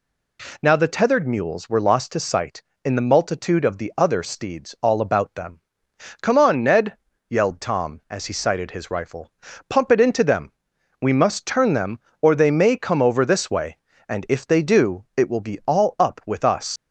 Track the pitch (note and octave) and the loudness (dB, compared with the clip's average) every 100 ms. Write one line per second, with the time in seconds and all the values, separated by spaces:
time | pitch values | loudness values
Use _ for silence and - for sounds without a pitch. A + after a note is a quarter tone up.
0 | _ _ _ _ - - D3 D#3 D#3+ - | _ _ _ _ -20 -2 2 4 2 2
1 | A#3 C4 C3+ A#2 E2+ E2+ - A2+ G2+ A#2+ | 0 2 0 -2 -4 -8 -2 0 2 2
2 | - E3 - G2 D#2+ - _ _ C#3 B2 | 0 -8 -4 -4 -4 -12 _ _ -4 -2
3 | B2 C#3+ E3+ D#3 - E3+ C3+ G2 A2 - | 4 2 2 -6 0 0 0 -2 -8 0
4 | E3+ G#2 D#2+ - G#2 E2+ C#2+ - A#2 A2 | 0 0 -4 -10 -10 -10 -14 -4 0 0
5 | G#2 G#2 G#2 - F2 F2 _ _ _ _ | 0 0 -2 -8 -14 -16 _ _ _ _
6 | - - - B3+ C#4+ C#3+ A#2 G3+ G#3+ _ | -20 -6 0 4 4 2 2 2 2 _
7 | _ _ _ A2+ G2+ F2 - G2+ D#2+ D2+ | _ _ _ 0 0 -2 -6 -4 -6 -10
8 | _ G2+ - G#2 A#2 F#2+ F2 F#2 - F2 | _ -12 -10 -4 -2 -2 -6 -10 -8 -8
9 | E2+ E2+ - _ - - _ C4+ C4+ A3+ | -8 -14 -18 _ -20 -20 _ -2 2 4
10 | B3+ B3 E3+ G2+ C#2+ _ _ _ _ _ | 4 2 0 0 -4 _ _ _ _ _
11 | C3 C3 F#3+ - - C4 B3+ C3 G2 A2+ | 0 2 2 0 -6 0 0 0 -4 -10
12 | _ _ D#3 D3+ D3+ D3+ G#3 B3 - D#3+ | _ _ 2 4 2 4 2 0 -2 2
13 | B2 A#2+ B2+ F#3+ - F#2 D#2+ - _ _ | 2 2 0 0 -2 -4 -6 -12 _ _
14 | - G#2+ - C3+ - E3 D#3 G#3+ A2+ F#2 | -8 -8 -2 -4 0 0 4 2 2 -4
15 | _ - B2+ A2+ G#2+ G2+ - E3 G#3 - | _ -2 -2 -2 -6 -6 -2 0 0 0
16 | D#3+ - - G2 B2+ F#2+ - - _ | -2 -2 -10 -2 0 -2 -6 -14 _